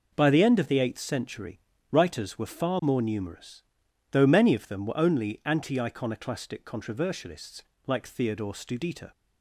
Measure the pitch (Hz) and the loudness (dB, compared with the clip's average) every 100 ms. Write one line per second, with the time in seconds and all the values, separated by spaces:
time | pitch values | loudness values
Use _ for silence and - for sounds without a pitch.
0 | _ - 147 147 220 226 143 135 127 - | _ 4 6 6 6 4 4 0 0 -4
1 | - 139 120 - 90 78 _ _ _ 139 | -6 -6 -6 -10 -14 -14 _ _ _ 2
2 | 180 - 98 - 113 - 170 185 156 131 | 2 0 -8 -8 -10 -4 -4 0 0 0
3 | 113 107 90 82 - - _ _ _ _ | 0 -4 -6 -12 -20 -20 _ _ _ _
4 | _ 139 139 175 233 117 - 98 101 - | _ 4 6 8 6 2 -2 -6 -4 0
5 | 170 143 104 104 147 156 - 131 117 - | 2 2 -2 -6 -4 -4 -2 -4 -4 -6
6 | 117 110 - 117 - 110 - 117 - 110 | -8 -6 -8 -8 -10 -14 -10 -10 -8 -4
7 | 180 - - 76 - - _ _ - 127 | -4 -6 -12 -16 -16 -20 _ _ -4 -4
8 | - - 117 107 104 101 - 120 175 - | -4 -4 -2 -2 -6 -8 -8 -6 -6 -8
9 | - _ _ _ | -16 _ _ _